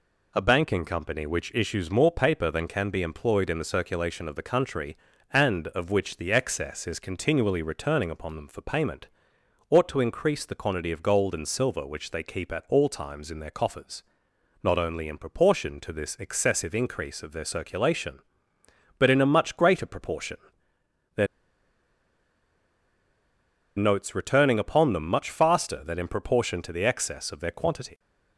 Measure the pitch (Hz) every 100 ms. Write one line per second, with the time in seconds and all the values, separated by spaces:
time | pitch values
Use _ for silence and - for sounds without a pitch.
0 | _ _ _ 104 98 131 156 95 80 85
1 | 78 76 76 85 - 120 104 104 82 104
2 | 160 - 135 - 82 78 82 98 101 92
3 | 85 - 117 104 92 82 78 95 85 90
4 | 85 - 82 71 - 123 135 87 73 -
5 | _ _ _ 139 143 92 80 95 87 101
6 | - - 87 117 - - 76 - - 80
7 | - 92 - 156 104 90 80 - - 156
8 | 87 78 82 78 73 - - 147 131 69
9 | - _ _ _ _ _ _ 165 170 139
10 | 117 - 156 147 - - 107 92 85 80
11 | 104 101 98 85 76 - 131 85 69 76
12 | - 82 - 95 85 82 - 139 143 -
13 | 73 73 76 80 76 - 113 - - -
14 | _ _ _ _ _ _ 95 87 85 82
15 | 78 76 80 - 180 190 - 71 - 78
16 | 76 - - - 127 104 87 110 123 -
17 | 73 - 80 78 76 82 78 92 131 170
18 | - 67 _ _ _ _ _ _ _ _
19 | 127 135 135 156 - - 170 185 - -
20 | - 73 - - _ _ _ _ _ _
21 | _ - 101 _ _ _ _ _ _ _
22 | _ _ _ _ _ _ _ _ _ _
23 | _ _ _ _ _ _ _ - 104 101
24 | - 98 - 135 143 110 - 151 156 90
25 | 78 123 - - 160 175 - - 71 85
26 | 87 104 - 123 - 90 85 85 107 -
27 | - 73 - 73 85 - 165 151 - -
28 | _ _ _